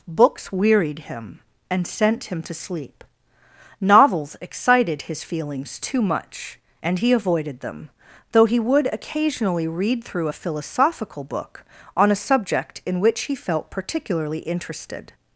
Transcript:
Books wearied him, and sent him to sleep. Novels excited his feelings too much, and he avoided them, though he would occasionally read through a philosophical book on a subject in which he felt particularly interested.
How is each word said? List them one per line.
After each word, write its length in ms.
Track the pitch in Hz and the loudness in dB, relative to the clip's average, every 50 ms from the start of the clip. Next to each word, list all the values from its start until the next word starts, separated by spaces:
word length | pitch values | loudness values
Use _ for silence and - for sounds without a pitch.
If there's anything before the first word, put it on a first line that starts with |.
| _ | _
Books 440 | - 165 170 233 285 - - - - | -8 6 6 6 6 6 -4 -12 -6
wearied 480 | - 185 202 220 220 208 175 151 147 156 | -2 0 4 4 4 4 2 0 -4 -8
him, 400 | - - - 117 113 101 - - _ _ _ _ _ _ | -10 -10 -10 -10 -10 -12 -14 -18 _ _ _ _ _ _
and 180 | 180 185 175 | -2 -2 -2
sent 380 | - - - 220 208 - - - | -4 -2 0 2 2 2 -2 -6
him 160 | - 180 165 160 | -8 -8 -8 -6
to 100 | - 160 | -8 -12
sleep. 500 | - - - 185 160 139 - _ _ - _ _ _ _ _ _ _ _ _ _ - - - - _ | -12 -10 -8 -8 -8 -8 -10 _ _ -20 _ _ _ _ _ _ _ _ _ _ -20 -20 -20 -8 _
Novels 560 | 190 190 202 220 262 269 202 160 143 147 - - | 4 8 8 8 8 8 4 -2 -4 -6 -10 -14
excited 640 | - - - - - 247 247 247 240 175 151 147 - | -14 -14 -14 -4 2 4 4 4 4 0 -2 -6 -6
his 200 | - 156 - - | -8 -8 -8 -6
feelings 560 | - 175 160 151 147 143 131 139 - - - | -6 -6 -4 -4 -4 -6 -8 -8 -10 -12 -12
too 220 | - - - 254 | -8 -4 -2 0
much, 580 | 220 185 156 - - _ - - - - - _ _ _ _ _ | 0 2 0 -2 -4 _ -16 -16 -16 -16 -16 _ _ _ _ _
and 160 | - 175 180 175 | -4 -2 -2 0
he 140 | 220 247 | 2 2
avoided 480 | 247 233 185 190 170 160 147 151 131 - | 2 2 2 2 0 0 0 -4 -8 -8
them, 300 | - 113 78 76 160 147 _ _ _ - - - _ _ | -8 -8 -8 -8 -14 -16 _ _ _ -20 -20 -20 _ _
though 120 | - 226 226 | 6 6 6
he 140 | 202 233 240 | 6 4 0
would 300 | 214 233 269 285 269 247 | 2 2 2 2 2 0
occasionally 760 | - 220 - - - 302 311 311 277 - 226 196 175 170 160 | -4 -4 -10 -6 -4 0 0 0 0 0 -2 0 0 0 -2
read 360 | 160 165 170 196 220 254 233 226 | -2 -2 -2 -2 -2 -2 -2 -6
through 240 | - - 180 165 | -6 -4 -2 -2
a 40 | 156 | -2
philosophical 920 | 147 - - 185 151 151 139 - - - 262 330 - - 214 - - 143 139 | -4 -4 -6 -6 -6 -6 -8 -6 2 2 2 2 2 -4 -10 -10 -8 -12 -10
book 400 | 147 123 101 - - _ - - _ - - - - _ | -6 -6 -6 -6 -8 _ -20 -20 _ -20 -20 -20 -8 _
on 160 | - 202 208 | 2 4 4
a 40 | 208 | 4
subject 680 | - - - 269 254 202 - 156 135 135 - _ - _ | 0 2 0 0 0 2 0 -2 -2 -2 -4 _ -10 _
in 140 | 185 180 180 | -4 -2 2
which 240 | 185 226 226 - - | 2 2 0 0 -6
he 120 | - 277 | -6 -6
felt 340 | - - - 165 156 - _ | -6 -2 -2 -2 -2 -4 _
particularly 680 | - 196 185 - - 320 - - 185 165 156 147 151 160 | -10 -10 -8 -6 -8 -8 -4 -2 -4 -2 -2 -4 -6 -6
interested. 760 | - - 175 175 - - 156 - - - - - - - - _ _ _ _ | -6 -4 -6 -6 -6 -8 -12 -12 -12 -12 -12 -12 -12 -16 -20 _ _ _ _